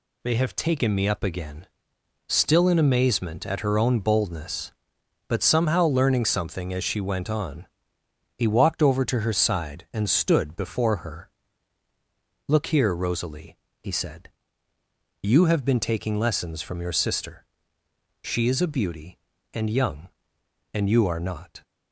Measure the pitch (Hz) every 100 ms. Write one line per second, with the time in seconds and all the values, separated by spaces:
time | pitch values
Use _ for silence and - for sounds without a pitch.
0 | _ _ 123 120 127 - - 160 113 98
1 | 101 104 101 87 76 76 - _ _ _
2 | _ _ - - - 160 180 170 147 123
3 | 127 - 85 87 98 98 107 107 120 120
4 | 98 110 98 82 76 - - _ _ _
5 | _ _ _ 120 - 160 165 170 165 131
6 | 135 127 113 98 85 - 90 92 - 107
7 | 95 92 87 110 85 73 - _ _ _
8 | _ _ _ _ 117 107 156 - 147 127
9 | 127 120 110 104 - 95 78 73 - 110
10 | 104 - - 151 76 - 98 - 117 104
11 | 82 80 - _ _ _ _ _ _ _
12 | _ _ _ _ - 151 - 151 113 87
13 | 90 87 82 73 82 - _ _ 101 -
14 | 87 82 - _ _ _ _ _ _ _
15 | _ _ 101 131 170 165 120 123 - 110
16 | 110 104 117 - 85 80 - 87 87 82
17 | - - - - _ _ _ _ _ _
18 | _ _ - - 117 131 170 143 92 76
19 | 82 - _ _ _ 117 110 120 120 71
20 | 85 _ _ _ _ _ _ 107 101 117
21 | 98 82 90 78 - - _ _ _